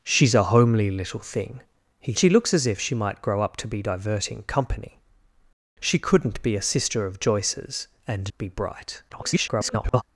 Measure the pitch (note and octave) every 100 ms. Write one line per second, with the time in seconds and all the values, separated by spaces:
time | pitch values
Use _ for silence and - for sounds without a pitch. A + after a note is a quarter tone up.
0 | - - C3 A2+ G2 A#2 A#2+ A2+ G2+ F#2+
1 | F2+ G#2+ - A2 F#2 B2+ _ _ _ _
2 | - G#2+ F3+ G#3+ - F3 B2+ G2 - A#2+
3 | G#2 - - G2+ G#2 - G#2+ G#2+ G2+ F#2
4 | G#2 G#2 - - - C3+ B2+ - - _
5 | _ _ _ _ _ _ _ _ - -
6 | - F#3 B2+ - A#2+ G#2 - C#3 - A#2
7 | G2 F#2+ - G#2 G2+ - - - - _
8 | - G2+ G2 - G2+ - F#2+ - - -
9 | _ - - - - A2 - A2+ - B2
10 | -